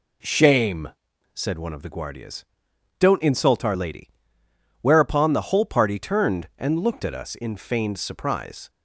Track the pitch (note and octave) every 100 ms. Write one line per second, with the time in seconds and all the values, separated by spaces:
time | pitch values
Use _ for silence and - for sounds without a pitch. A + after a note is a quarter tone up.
0 | _ _ - - D3+ C3+ A2+ E2+ D2 _
1 | _ _ _ - - E2 E2 D2 D#2+ -
2 | D2 C#2+ G1+ - _ _ _ _ _ _
3 | F#3 G3 D#3 B2+ C#3+ A#2+ A#2 F#2 F2 -
4 | - _ _ _ _ _ _ _ B2 D#3
5 | D3 D3 D#3 B2+ - G3 A3 - G#2+ G2+
6 | - G#3 E3+ F2+ - _ C3+ D#3+ G#3+ -
7 | E2+ C2 - - A#2 G#2 - A#2+ G#2+ G2+
8 | - - C#3+ F#2 G1+ - - _